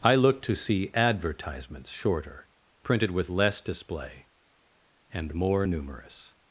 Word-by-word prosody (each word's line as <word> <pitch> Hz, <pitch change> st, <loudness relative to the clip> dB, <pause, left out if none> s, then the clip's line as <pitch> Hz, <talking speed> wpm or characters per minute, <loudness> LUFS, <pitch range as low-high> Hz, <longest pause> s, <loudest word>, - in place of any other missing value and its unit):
I 125 Hz, +3 st, +8 dB
look 135 Hz, +1 st, +6 dB
to -, -, +1 dB
see 100 Hz, -3 st, 0 dB
advertisements 105 Hz, -9 st, 0 dB
shorter, -, -, -3 dB, 0.4 s
printed 110 Hz, -5 st, +3 dB
with 90 Hz, 0 st, -1 dB
less 100 Hz, +3 st, +3 dB
display, -, -, -7 dB, 0.9 s
and 80 Hz, -2 st, -6 dB
more 95 Hz, +3 st, +2 dB
numerous. 70 Hz, -7 st, -6 dB
100 Hz, 120 wpm, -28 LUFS, 90-115 Hz, 0.9 s, I